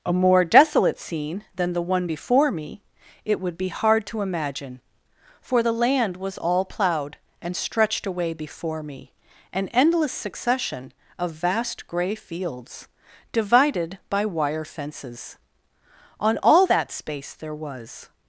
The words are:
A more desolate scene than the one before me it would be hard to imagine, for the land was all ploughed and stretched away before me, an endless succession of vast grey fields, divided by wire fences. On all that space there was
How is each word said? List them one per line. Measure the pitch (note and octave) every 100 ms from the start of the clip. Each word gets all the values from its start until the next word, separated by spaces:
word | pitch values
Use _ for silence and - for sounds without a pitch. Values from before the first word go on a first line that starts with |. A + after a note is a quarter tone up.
A | F#3
more | F3+ F#3 F#3
desolate | E3+ A3+ D#4 C4 F3+ -
scene | - D#3+ D3 F#3 -
than | - F3+
the | F3
one | F3 F#3
before | F3 D#3 - B3 D4
me | E3+ D3+ G3+ _ _ _ _
it | - F3+
would | F3+ E3+
be | F#3
hard | - A3 A3 G#3+
to | A3
imagine, | G3 F3 D3 C#3 C3+ B2+ _ _ _ _ _ _
for | - B3
the | A#3
land | A3+ A#3+ C#4 G#3+ F3+
was | F#3+ -
all | E3+ F3+
ploughed | F#3+ - F#3+ D#3+ D3 - _ _
and | F3 F3+
stretched | - - G#3+ -
away | G3 F3+ E3+
before | D#3+ D#3 - E3 D#3
me, | D3+ C3+ C3+ _ _ _ _
an | G3 G3
endless | A#3+ D#4 E4 D4+
succession | - G3+ - - B3+ - C3 C3 _ _ -
of | F3
vast | D#3 F3 G3+ A#3+ - -
grey | F3 F3+
fields, | G#3+ _ E3+ F3+ B2 A#2+ - - _ _ - _
divided | A3+ G3+ A#3+ D4 G3 E3 F#3+ _
by | G3
wire | G#3+ E3 C#3+ D#3
fences. | D#3 - D3 - B2+ A#2+ - - _ _ _ _ _ _ _ _
On | G#3+ A3
all | G#3+ D#4+
that | F#4+ F#3 -
space | - - C#3+ -
there | - D#3
was | D3+ D3+ C3 A2+ - - _